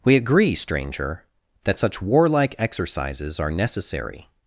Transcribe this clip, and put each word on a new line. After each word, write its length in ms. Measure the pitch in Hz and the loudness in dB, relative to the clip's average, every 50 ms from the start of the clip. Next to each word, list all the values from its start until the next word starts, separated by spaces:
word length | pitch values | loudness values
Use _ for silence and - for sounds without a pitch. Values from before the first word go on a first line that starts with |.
| _ | _
'We 120 | 127 135 | 6 4
agree, 400 | 131 117 113 131 - 220 - 85 | 4 4 4 4 4 4 4 2
Stranger, 680 | 78 - - 82 71 67 69 67 - 69 69 78 - _ _ _ _ _ _ _ _ _ | 0 -2 0 -2 -4 -4 -6 -6 -6 -4 -6 -6 -8 _ _ _ _ _ _ _ _ _
that 160 | 104 95 - | -2 0 2
such 240 | - 104 - - | 0 -2 -2 -4
warlike 520 | 95 95 120 151 170 160 156 147 139 131 - - | -2 2 4 4 4 4 4 2 0 0 0 -4
exercises 800 | 113 113 - - 90 - - 76 67 69 69 69 73 78 76 - | -4 -4 -2 -4 -4 -4 -4 -4 -4 -6 -6 -6 -6 -6 -4 -4
are 100 | 78 76 | -2 -2
necessary.' 800 | 80 87 104 - - 101 - - - 71 58 50 50 - - _ _ _ _ | 0 0 0 -2 0 -2 -2 -2 -2 -4 -6 -10 -12 -16 -20 _ _ _ _